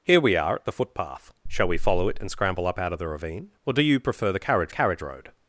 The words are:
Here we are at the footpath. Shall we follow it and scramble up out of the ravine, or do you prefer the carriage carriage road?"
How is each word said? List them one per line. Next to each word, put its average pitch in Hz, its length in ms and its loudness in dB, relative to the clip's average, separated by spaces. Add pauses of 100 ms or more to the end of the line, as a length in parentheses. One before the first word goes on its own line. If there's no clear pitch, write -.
Here 180 160 6
we 120 160 4
are 80 200 0
at - 100 -14
the - 60 -4
footpath. - 600 -8 (160)
Shall - 200 2
we 87 100 2
follow 92 320 4
it - 100 -4
and 98 120 -6
scramble 90 340 -2
up 90 140 -2
out 90 120 -2
of 85 60 -6
the 82 100 -6
ravine, 80 440 -8 (140)
or 135 80 -2
do 143 100 2
you 147 160 4
prefer 110 320 -2
the 95 80 -2
carriage 95 340 0
carriage 98 320 -2
road?" 67 300 -12 (160)